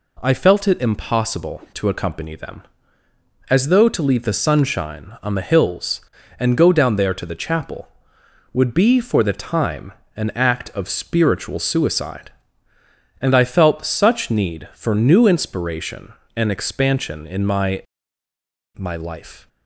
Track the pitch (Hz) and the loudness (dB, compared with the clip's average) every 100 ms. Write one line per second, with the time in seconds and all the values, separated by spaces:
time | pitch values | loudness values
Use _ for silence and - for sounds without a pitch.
0 | _ - 127 127 185 202 202 185 117 104 | _ -6 -2 2 4 4 2 0 0 -2
1 | - 117 110 87 78 78 - - 104 95 | -2 -2 -2 -6 -8 -10 -14 -4 -2 -2
2 | 92 80 80 78 - - - _ _ _ | -4 -4 -10 -10 -12 -14 -20 _ _ _
3 | _ _ _ _ - 135 139 190 233 233 | _ _ _ _ 0 0 4 4 4 2
4 | 143 123 - 101 - 151 135 - 78 76 | 0 0 0 -2 0 2 2 -2 -6 -10
5 | 76 113 104 98 - 160 101 87 - - | -16 -10 -4 -4 2 2 4 -2 -8 -10
6 | _ _ - - 123 123 175 156 127 101 | _ _ -20 -4 -2 4 6 6 2 2
7 | 98 95 85 82 - 165 - - - _ | 0 0 -6 -8 -4 -4 -4 -12 -14 _
8 | _ _ _ _ _ 127 123 156 214 254 | _ _ _ _ _ 0 0 4 4 2
9 | - 135 101 - - 165 107 69 92 - | 2 0 2 -2 -4 -2 -2 -4 -12 -20
10 | _ - 107 - 127 123 - - 92 - | _ -6 -6 0 -2 -2 -6 -8 -6 -8
11 | - 170 156 90 - 82 - 165 135 - | -4 2 2 0 -4 -6 -4 -2 -2 -2
12 | 78 - - _ _ _ _ _ _ _ | -8 -12 -18 _ _ _ _ _ _ _
13 | _ _ 135 127 123 - 156 - - - | _ _ 2 4 4 4 4 2 -6 2
14 | 208 240 - 110 92 80 82 - 117 107 | 2 2 -2 -2 -2 -4 -14 -8 -2 2
15 | 120 190 233 170 - 92 87 80 - - | 6 6 6 2 -2 -6 -4 -6 -8 -12
16 | - - _ - 110 98 - - 135 135 | -18 -20 _ -2 -2 -2 -6 -2 0 0
17 | - 78 76 95 101 98 95 95 _ _ | -4 -12 -8 -4 -2 0 -2 -4 _ _
18 | _ _ _ _ _ _ _ - 92 85 | _ _ _ _ _ _ _ -10 -8 -6
19 | 82 82 - - _ _ | -8 -12 -16 -20 _ _